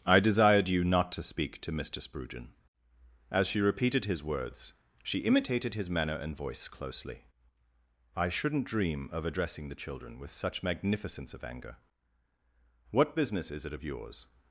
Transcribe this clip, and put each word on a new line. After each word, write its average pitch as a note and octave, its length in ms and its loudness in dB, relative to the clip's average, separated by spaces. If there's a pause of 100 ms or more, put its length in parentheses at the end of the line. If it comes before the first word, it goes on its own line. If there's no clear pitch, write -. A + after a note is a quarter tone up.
'I F#2 160 8
desired G#2 500 6
you F2+ 140 4
not F2+ 280 4
to E2 120 -6
speak - 380 -6
to - 100 -6
Mister D2+ 300 -4
Sprugeon!'" B1 480 -10 (800)
As G2 160 4
she G#2 160 0
repeated A#2+ 440 2
his E2+ 180 -2
words C2+ 500 -6 (300)
she - 160 -2
imitated C3 560 2
his G2 160 -4
manner D#2 240 0
and D2+ 200 -6
voice C#2 320 -6
closely. B1+ 600 -10 (880)
"I F2+ 140 2
shouldn't C#3+ 380 -2
dream E2 440 0
of D#2+ 160 -4
addressing D#2 420 -4
the C#2+ 120 -10
children B1+ 360 -10
with C#2 140 -12
such - 320 -6
magnificence F2+ 720 -2
of - 80 -12
anger. A#1+ 340 -12 (1120)
'What D3 260 4
business G#2+ 360 0
is D2+ 120 -6
it D2 100 -6
of C#2+ 100 -8
yours?' A#1 420 -8 (240)